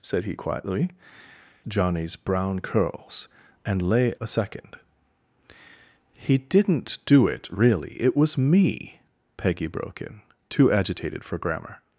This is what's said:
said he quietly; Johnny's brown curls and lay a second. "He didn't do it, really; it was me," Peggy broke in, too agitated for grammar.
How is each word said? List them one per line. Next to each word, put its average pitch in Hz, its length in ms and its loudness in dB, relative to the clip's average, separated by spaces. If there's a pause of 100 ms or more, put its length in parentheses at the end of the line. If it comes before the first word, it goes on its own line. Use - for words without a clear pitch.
said 95 240 -4
he 92 100 -6
quietly; 98 540 -4 (800)
Johnny's 90 480 -2
brown 95 440 -2
curls - 680 -4 (380)
and 95 160 -2
lay 113 380 2
a 104 80 -10
second. - 500 -6 (1400)
"He - 240 0
didn't 165 680 0
do 135 220 8
it, 67 240 -6
really; 98 500 0
it 131 140 2
was 151 220 2
me," 147 640 0 (380)
Peggy 85 300 -2
broke - 340 -10
in, - 200 -14 (280)
too 135 220 6
agitated 95 520 -2
for - 140 -8
grammar. - 440 -6 (180)